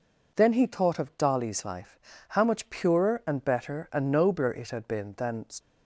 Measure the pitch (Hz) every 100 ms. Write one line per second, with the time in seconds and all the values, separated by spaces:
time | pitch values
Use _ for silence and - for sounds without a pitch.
0 | _ _ _ - 226 233 247 - 180 165
1 | 139 - 143 131 117 101 104 90 95 _
2 | - - - 190 226 214 - - 180 170
3 | 196 233 - 143 139 123 - 143 - 147
4 | 135 147 180 175 127 127 117 120 - 110
5 | 101 98 123 113 - - _ _